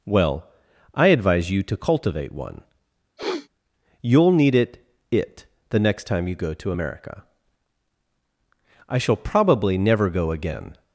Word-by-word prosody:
"Well, 95 -9 0 0.5
I 165 +7 +6
advise 95 - +3
you 95 0 +1
to 100 +2 -5
cultivate 90 - -2
one. - - -12 1.4
You'll 150 +9 +6
need 145 -6 +4
it 120 0 0 0.2
it - - -3 0.2
the 110 - +1
next 105 -1 0
time 85 +1 -3
you 90 - -5
go 80 -2 -6
to 95 - -7
America." 85 -6 -8 1.6
"I 125 - -2
shall 125 - +1
probably 175 - +2
never 105 +1 +2
go 85 -2 -2
again." 80 -2 -8
100 Hz, 130 wpm, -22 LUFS, 85-125 Hz, 1.6 s, I